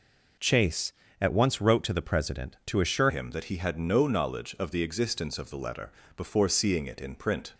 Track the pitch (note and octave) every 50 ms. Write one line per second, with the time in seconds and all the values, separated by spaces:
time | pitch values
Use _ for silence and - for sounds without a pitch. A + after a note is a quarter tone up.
0 | _ _ _ _ _ _ _ _ - - C3+ B2 G#2+ E2+ - - - - _ _
1 | _ _ _ _ G2 F2+ E2 G2+ B2 C3+ - - G2 A2 A2+ A#2 - - F#2+ E2+
2 | D#2 - - D#2+ D2+ - C#2+ C2+ B1+ - - _ _ - - G2+ F2 - - -
3 | C3+ C3+ E2 C#2 B1+ B1 D2+ E2 - - G2+ E2 F2+ F2 D2+ E2 E2 E2+ G2 B2
4 | D3 D3 A#2 E2+ D2 C2 B1+ A#1+ A#1+ - - - F#2+ D2+ D#2 F2 E2+ D#2 - G#2+
5 | A#2+ A2 - - E2+ D2 - - C#2 - D2 C#2 C2 A#1+ B1 - G#1+ - _ -
6 | - - - - F2+ - - G#2+ G2+ F2+ - - - G2+ F2+ D#2+ C#2+ C2 - -
7 | C#2 C2+ C2+ - - A2 G2 C#2+ - - -